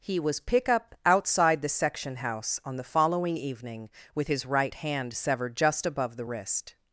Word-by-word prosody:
He 190 -3 -2
was 150 -2 -1
pick 245 - +1
up 230 -2 +1
outside 175 -4 +5
the 145 - -2
section 145 -3 -1
house 115 -3 -3
on 135 -1 -7
the 130 - -6
following 165 +4 +2
evening 120 -6 -9 0.2
with 150 -1 -2
his 135 -4 -1
right 135 0 +1
hand 140 -7 -4
severed 125 -1 -2
just 155 +5 +2
above 130 -8 -3
the 120 - -6
wrist. 115 -4 -4
140 Hz, 180 wpm, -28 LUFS, 125-160 Hz, 0.2 s, outside